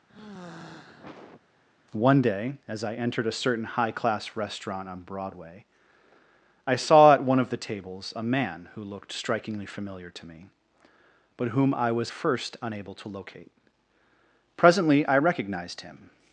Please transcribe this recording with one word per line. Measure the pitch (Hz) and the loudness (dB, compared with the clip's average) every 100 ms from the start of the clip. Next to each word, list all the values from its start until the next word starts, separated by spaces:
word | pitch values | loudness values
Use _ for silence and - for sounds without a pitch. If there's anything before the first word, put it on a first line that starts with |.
| _ 208 214 185 175 165 160 160 156 - - - - - _ _ _ _ _ | _ -20 -18 -16 -16 -16 -18 -18 -20 -20 -20 -20 -20 -20 _ _ _ _ _
One | 110 123 139 | 0 4 4
day, | 120 98 120 143 - | 4 -2 -8 -10 -12
as | 110 | -8
I | 107 | -8
entered | 120 120 123 | -4 -4 -2
a | 113 | -4
certain | 110 131 117 | -4 -4 -4
high | 107 - 113 | -6 -4 -4
class | - 120 104 - | -2 -4 -4 -8
restaurant | 110 101 - - 95 95 | -8 -8 -8 -10 -10 -10
on | 92 | -14
Broadway, | 90 98 95 90 82 92 _ _ _ _ _ _ _ _ _ _ - | -12 -10 -8 -10 -18 -20 _ _ _ _ _ _ _ _ _ _ -2
I | |
saw | 127 - 156 151 | 0 8 10 12
at | 139 | 10
one | 131 131 | 6 2
of | 120 | 2
the | 117 | -4
tables | - 107 92 92 - | -6 -8 -8 -14 -10
a | 117 | -6
man | 113 135 107 92 87 | -2 -2 -2 -8 -14
who | - | -14
looked | 101 101 - | -12 -12 -12
strikingly | - - 110 113 104 | -10 -4 -4 -4 -10
familiar | 95 - 101 95 87 | -10 -10 -10 -12 -16
to | - 85 | -18 -18
me, | 80 95 _ _ _ _ _ _ _ _ | -20 -20 _ _ _ _ _ _ _ _
but | - 123 | -6 -2
whom | 123 135 | 2 2
I | 139 120 | 2 0
was | 117 113 | 0 -4
first | - 165 123 - - | -2 -2 -2 -4 -10
unable | 120 104 95 | -10 -10 -12
to | 95 110 | -14 -12
locate. | 98 95 90 - _ _ _ _ _ _ _ _ _ _ - | -12 -14 -18 -20 _ _ _ _ _ _ _ _ _ _ 6
Presently | 170 175 160 143 143 | 6 8 4 4 4
I | 139 | 2
recognized | 160 175 101 90 87 - | 2 0 -4 -6 -8 -14
him. | 90 135 - _ _ | -16 -20 -20 _ _